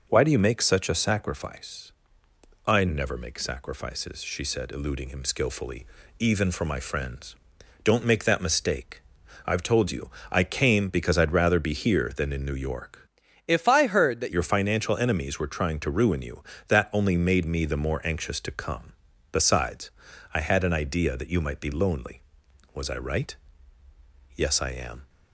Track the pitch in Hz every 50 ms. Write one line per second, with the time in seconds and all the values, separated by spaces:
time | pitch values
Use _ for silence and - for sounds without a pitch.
0 | _ _ - 110 139 156 147 113 95 107 120 - - - 92 95 - - 87 -
1 | - 98 107 104 - - 71 - - - - - - - - - - - _ _
2 | _ _ _ _ _ _ _ _ - - - _ _ - 107 101 95 90 78 71
3 | 69 64 64 60 60 62 62 - - - 62 62 - - 65 - - - - -
4 | - - - - - - - - 69 - - 65 62 64 - 71 71 73 69 67
5 | 65 65 65 65 65 - - - 67 62 - - - 62 60 57 - - - -
6 | - - - - 117 117 107 95 101 92 87 - 85 78 71 64 - - - 73
7 | 65 64 60 - - - - _ _ _ _ _ - - - _ - 107 107 120
8 | 113 117 117 104 - 113 104 - 90 85 - - - 98 73 65 - - - -
9 | _ - - _ - - - - - - 85 90 87 - 117 113 104 85 - 60
10 | 60 - - - - - - 92 92 - - - 143 127 110 104 101 92 - 90
11 | - - 82 87 80 76 82 87 85 87 87 85 76 80 76 - - 120 98 78
12 | 58 - 67 - 76 71 69 69 67 69 69 65 65 65 64 60 - - - -
13 | - _ _ _ _ _ _ _ _ - 165 165 - 233 262 294 302 226 180 208
14 | 165 139 120 120 120 98 - 87 - - 107 101 98 101 107 110 - - 104 90
15 | 123 123 107 85 69 69 71 - 76 73 - - 90 82 78 76 - 76 71 95
16 | 123 110 80 67 64 58 60 - - - - - - - 107 104 101 - - 104
17 | 101 98 90 87 87 90 92 92 82 82 82 82 80 76 78 73 76 78 78 -
18 | - 82 80 73 - - 71 - - - - - - - 65 57 - - - _
19 | _ _ _ _ _ _ - 95 - - - 80 65 58 - - - - _ _
20 | - - - - - - - 80 78 - 95 98 95 90 85 78 76 69 - 87
21 | 85 73 65 62 65 65 85 87 78 71 71 - - 71 73 71 98 95 82 65
22 | 62 - - - - _ _ _ _ _ _ _ _ _ _ 73 69 71 65 64
23 | 62 62 71 104 143 - - - _ - _ _ - - _ _ - - - -
24 | - - _ - - _ - - 80 69 - - 67 65 64 62 62 58 58 60
25 | - _ _ _ _ _